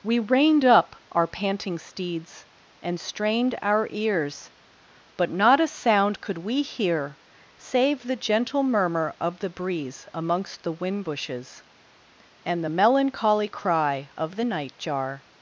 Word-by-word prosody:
We 230 +3 +2
reined 275 +5 +5
up 240 -2 +7 0.2
our 170 0 +2
panting 195 -2 -3
steeds 170 0 -8 0.3
and 175 0 -4
strained 225 +7 -1
our 210 +2 +2
ears, 195 -9 -2 0.6
but 175 - 0
not 225 - +6
a 325 - +4
sound 210 -9 +2
could 190 -4 -6
we 230 +11 -1
hear 165 - -2 0.4
save 260 +1 +1
the 260 +1 -2
gentle 245 +5 0
murmur 180 -11 +1
of 175 +1 -3
the 195 - -4
breeze 170 -7 -6
amongst 170 +3 -3
the 170 - -3
whin 185 +4 -4
bushes, 140 -6 -7 0.8
and 170 0 -2
the 155 - -3
melancholy 215 - +3
cry 150 -8 -1
of 160 +4 -5
the 230 +1 -1
night 155 - -4
jar. 135 -3 -5
195 Hz, 140 wpm, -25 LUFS, 165-230 Hz, 0.8 s, up